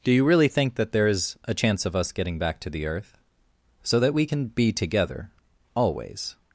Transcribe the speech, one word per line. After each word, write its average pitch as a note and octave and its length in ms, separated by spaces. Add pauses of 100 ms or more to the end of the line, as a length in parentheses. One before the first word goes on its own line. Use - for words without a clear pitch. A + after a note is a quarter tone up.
"Do B2+ 80
you B2+ 140
really D#3+ 220
think C3+ 280
that A2 180
there G#2+ 140
is G2 380
a A2+ 80
chance G#2+ 320
of F2+ 100
us F2+ 160
getting F2 280
back D#2+ 220
to - 80
the D2+ 180
earth, E2 300 (640)
so - 160
that C3+ 160
we D#3 120
can C#3+ 240
be A2+ 240
together... F2+ 600 (420)
always?" D#2 640 (200)